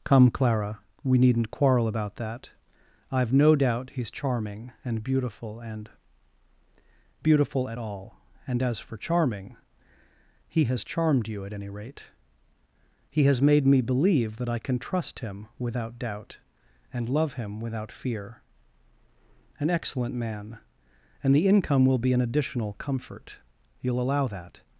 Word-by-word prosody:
Come 130 -3 +8
Clara, 110 -5 0 0.2
we 130 -2 +4
needn't 120 -3 +4
quarrel 130 -5 +3
about 105 -2 -4
that. 115 +2 -7 0.6
I've 125 -3 +1
no 150 +3 +7
doubt 130 -2 0
he's 125 -6 -4
charming, 120 -3 -4
and 115 -3 -3
beautiful, 120 -4 -3
and" 110 -2 -10 1.3
"Beautiful 145 -4 +3
at 115 +1 -7
all; 105 -3 -9 0.3
and 125 0 0
as 120 -5 -1
for 115 - -11
charming" 125 - -1 0.9
"He 160 - +2
has 125 -3 -1
charmed 150 -9 +1
you 100 -3 -6
at 105 - -9
any 100 -1 -8
rate." 105 +7 -12 1.0
"He 145 0 +2
has 140 -3 +5
made 145 0 +5
me 135 -2 +7
believe 125 - +2
that 125 -1 -4
I 120 - -1
can 125 +2 -2
trust 180 +5 -4
him 105 -3 -8
without 120 -1 -4
doubt, 105 -5 -7 0.5
and 120 -2 -4
love 150 +2 +1
him 110 -3 -7
without 110 -2 -6
fear." 110 -3 -7 1.2
"An 150 +3 +1
excellent 130 -8 -2
man! 110 -1 -6 0.7
And 135 0 +5
the 170 +7 +4
income 155 -10 +5
will 130 -2 +4
be 130 +1 +2
an 125 - +3
additional 120 -4 -1
comfort; 135 +3 -7 0.4
you'll 125 0 -1
allow 135 +1 +1
that?" 90 -5 -12
125 Hz, 145 wpm, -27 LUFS, 110-135 Hz, 1.3 s, Come